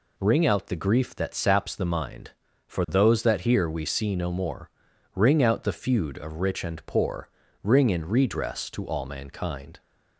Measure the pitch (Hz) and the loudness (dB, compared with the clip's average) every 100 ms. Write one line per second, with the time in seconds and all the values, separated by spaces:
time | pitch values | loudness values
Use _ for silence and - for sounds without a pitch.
0 | _ _ 101 147 156 101 - 85 95 120 | _ _ 2 4 4 0 -2 -2 2 2
1 | 127 - 82 - 104 98 - - 90 82 | 0 -4 -6 -2 2 2 0 -4 -2 0
2 | 64 55 - _ _ _ _ - 87 92 | -4 -10 -16 _ _ _ _ -4 0 4
3 | 110 117 117 98 101 120 85 80 78 - | 4 4 2 2 2 2 2 -2 -4 -2
4 | 107 92 87 87 90 65 - _ _ _ | -2 -2 -2 -2 -4 -6 -12 _ _ _
5 | _ - 113 156 120 110 - - 131 120 | _ 2 4 4 2 2 -2 -4 -2 0
6 | 78 65 78 80 95 - 85 82 - 113 | 0 -6 -10 -2 -2 -2 -6 -8 -4 -2
7 | 80 52 - _ _ _ 101 135 131 87 | -2 -4 -14 _ _ _ 2 4 4 0
8 | 80 117 127 - 60 - - - 98 76 | 0 0 0 -2 -6 -6 -10 -10 -6 -6
9 | 67 69 71 - 90 69 71 - _ _ | -6 -8 -10 -6 -6 -6 -10 -20 _ _
10 | _ | _